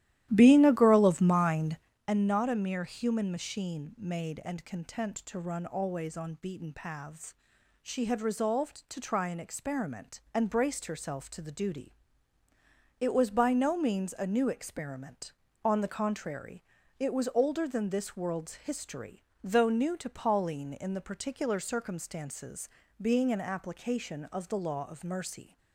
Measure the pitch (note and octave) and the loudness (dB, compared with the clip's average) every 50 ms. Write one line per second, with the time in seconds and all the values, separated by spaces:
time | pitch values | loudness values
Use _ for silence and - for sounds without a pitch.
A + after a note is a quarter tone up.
0 | _ _ _ _ _ _ A#3 G3 A#3+ B3+ C#4+ D4 C#4+ D4 B3 - A#3+ A3+ A3 G#3+ | _ _ _ _ _ _ 8 10 12 12 12 12 10 8 8 8 8 8 10 10
1 | G#3 F#3+ E3 - F#3 F3 F3 F3 F3 E3+ D#3+ D#3 D#3+ D#3 D#3+ - _ _ _ _ | 8 6 6 6 4 4 6 4 2 2 0 0 -2 -4 -4 -8 _ _ _ _
2 | _ - G#3 G#3 G3+ G3+ G3+ G3+ A#3 C4 B3 A3 G3 F#3+ F#3 F3+ F3 - - - | _ -2 0 2 2 2 2 0 0 0 -2 -2 -2 -2 -4 -4 -6 -8 -8 -4
3 | A#3 A#3+ A#3 A3 G3+ F#3+ F3 E3+ - - - G#3+ F#3+ F3+ E3+ D#3 C#3+ D3+ - - | -2 0 0 0 -2 -2 -4 -6 -8 -8 -6 -6 -6 -4 -6 -6 -8 -10 -12 -10
4 | G#3+ F3 F3 E3+ E3 D#3+ D#3 - - - F3 E3 - - - F3 E3 - - - | -6 -6 -4 -4 -4 -6 -8 -8 -8 -10 -10 -10 -10 -10 -10 -10 -10 -8 -8 -6
5 | A3+ G#3 G3+ - _ - - F#3 E3+ F3 E3+ E3+ F3 - - F#3+ G3 F#3+ F3+ E3+ | -6 -6 -8 -12 _ -10 -10 -8 -6 -6 -6 -6 -8 -6 -6 -4 -4 -4 -4 -6
6 | D#3+ D#3+ D#3+ E3+ E3 E3 D#3+ - - F#3 F#3 - - D#3 C#3+ - - F3 D#3 D3 | -6 -8 -8 -10 -10 -10 -12 -10 -10 -12 -10 -8 -10 -12 -12 -10 -12 -10 -10 -10
7 | C#3+ D3+ D#3 D#3+ - - - _ _ _ _ _ _ _ _ _ _ - - C4 | -12 -14 -16 -16 -18 -18 -18 _ _ _ _ _ _ _ _ _ _ -10 -4 -4
8 | A#3+ G#3 A#3+ A3 A3 A3 G3+ - A3+ G#3+ A3+ B3+ D4+ - - - _ _ - C4+ | -2 -2 -2 0 0 -4 -2 0 0 0 2 0 -2 -4 -8 -20 _ _ -12 -12
9 | - - - G3 F3+ F3 F3 E3+ D#3+ - - - _ C#4 C#4+ C4+ G#3+ D3+ A#2+ G2+ | -6 -2 -2 -2 0 -2 -6 -8 -10 -12 -14 -10 _ -4 -4 -2 -4 -4 -6 -10
10 | - _ - - _ _ - A3+ A3+ G3 A#3 A#3 B3 D4 C4+ - - - D#3+ - | -12 _ -20 -20 _ _ 0 0 0 2 2 2 2 2 -2 -6 -8 -8 -10 -8
11 | - E3 C#3+ C3+ - - - - D#3+ D#3 C#3+ - G3 G3+ - - - - _ _ | -6 -6 -6 -6 -8 -12 -14 -12 -12 -12 -6 -4 -4 -4 -4 -6 -12 -16 _ _
12 | _ _ _ _ _ _ _ _ _ _ _ _ _ _ _ _ _ _ _ _ | _ _ _ _ _ _ _ _ _ _ _ _ _ _ _ _ _ _ _ _
13 | B3+ B3+ - B3+ B3+ G#3 G3+ A#3 A#3+ B3 B3+ B3 C4 D4 E4+ F4 D#4+ A#3+ G3+ F#3+ | -2 2 4 4 2 4 4 4 4 4 4 4 4 2 2 2 0 0 0 0
14 | F#3+ F3+ - - G3 F#3 G3+ A#3+ C#4 A#3+ E3 - - - - - D3+ C#3+ C3+ C3 | -2 -4 -4 -4 -4 0 2 2 2 2 0 -4 -8 -12 -10 -8 -8 -8 -8 -10
15 | C3+ B2+ B2 _ - - _ _ _ _ _ _ - A3+ G#3+ G#3+ G3+ G3+ - - | -12 -16 -16 _ -18 -18 _ _ _ _ _ _ 0 0 2 2 0 -2 -2 -2
16 | G#3+ G#3+ G#3 - - E3 D3 C3 - - - F#3 _ _ _ _ _ _ _ _ | -2 -2 -2 -4 -6 -8 -8 -8 -10 -12 -16 -18 _ _ _ _ _ _ _ _
17 | C4 C4+ - C4 A#3+ - - A#3 C4 D4 C#4+ D#4+ E4 C#4 B3+ A#3 G#3 F#3+ F#3 G3 | -2 0 0 0 -2 2 2 2 2 2 0 -2 -4 -2 -2 -2 -2 0 -2 -4
18 | G3 - - F#3+ F3 F3 E3 E3 D#3+ - - - - - C#4 - - - - C3+ | -4 -6 -8 -4 -4 -2 -2 -4 -6 -10 -16 -12 -8 -8 -8 -8 -8 -12 -10 -12
19 | A2 G2 - - _ _ _ _ - F#3+ G3 A#3 A#3 A#3 A3+ A3+ C4 D#4+ F4 E4 | -12 -12 -16 -20 _ _ _ _ -8 2 4 4 4 4 2 2 2 0 -2 -6
20 | - A#3+ _ - - A#3 G#3+ G3+ F#3 E3+ D#3 C#3+ C#3+ C#3 C#3 - - F#3 F#3+ F#3+ | -8 -12 _ -2 0 2 2 2 0 -2 -4 -6 -8 -10 -10 -8 -6 -6 -6 -6
21 | - - G3 - - C4+ C4 - D4+ A#3+ G#3+ F#3 - - A#3+ A#3 A#3 - F3+ E3 | -8 -10 -12 -8 -8 -10 -6 -4 -2 -2 -2 -2 -2 -4 -6 -6 -4 -6 -8 -8
22 | - - - E3 D3+ C#3 - - - B2+ C#3 - - - _ _ _ _ _ _ | -10 -10 -10 -10 -8 -10 -12 -12 -14 -14 -14 -14 -14 -16 _ _ _ _ _ _
23 | G3 A3+ A#3+ B3 B3+ B3+ A#3 F#3+ - - F#3+ F#3 - F3+ E3+ - - A#3 B3 A3+ | 0 2 2 4 2 2 0 -2 -2 -6 -6 -6 -8 -10 -12 -8 -4 -4 -4 -4
24 | - - D#3+ D3 D3+ - - F#3+ F3 - A3 G3+ F3+ D#3+ D3 C#3 C#3+ - D#3+ D3 | -4 -8 -10 -10 -10 -8 -8 -8 -6 -4 -6 -4 -2 -4 -4 -4 -6 -10 -12 -12
25 | - E3+ F#3 F#3 F3+ - - - - - _ _ _ _ | -8 -8 -8 -6 -8 -10 -12 -14 -18 -20 _ _ _ _